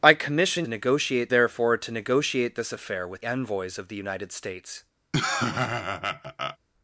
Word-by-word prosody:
I 155 0 +13
commission 170 +4 +2
negotiate, 125 +2 +1
therefore, 120 -1 +5
to - - -8
negotiate 125 +2 +1
this 115 -1 -4
affair 90 -1 -5
with 95 +1 -13
envoys 105 -7 -3
of 95 - -10
the 105 - -10
United 100 -1 -6
States. 90 - -9
120 Hz, 125 wpm, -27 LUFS, 100-130 Hz, -, I